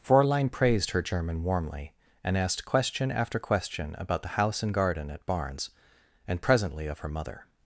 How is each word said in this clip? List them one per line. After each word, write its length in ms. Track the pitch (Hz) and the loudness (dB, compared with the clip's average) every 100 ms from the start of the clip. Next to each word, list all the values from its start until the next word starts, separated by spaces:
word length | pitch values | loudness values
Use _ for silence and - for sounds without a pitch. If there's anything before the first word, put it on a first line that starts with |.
Fräulein 460 | - 135 139 143 135 | 6 6 6 2 0
praised 400 | - 127 110 - | 4 4 4 2
her 100 | 92 | -2
German 420 | 85 90 82 82 | 0 -2 -2 -2
warmly 500 | 85 90 78 73 - _ _ _ | 0 0 -2 -8 -12 _ _ _
and 140 | - 95 | -2 0
asked 280 | 92 - | 0 -2
question 460 | - 131 127 - 131 | 0 0 0 -2 -2
after 260 | 117 117 113 | 0 -2 -4
question 580 | - 101 - - 76 82 | 0 0 0 -8 -8 -8
about 240 | 92 85 | -4 -2
the 140 | - | -2
house 280 | - 104 107 | 0 0 0
and 100 | 107 | -2
garden 360 | 101 95 80 73 | 2 0 0 -6
at 160 | 73 | -8
Barnes 440 | - 90 67 67 - _ _ _ _ _ - | -4 -2 -2 -6 -12 _ _ _ _ _ -6
and 140 | 87 | -2
presently 460 | - 123 95 78 76 | 2 2 2 -4 -6
of 120 | 76 | -6
her 100 | 78 | -6
mother. 360 | 78 78 - - _ | -6 -6 -10 -18 _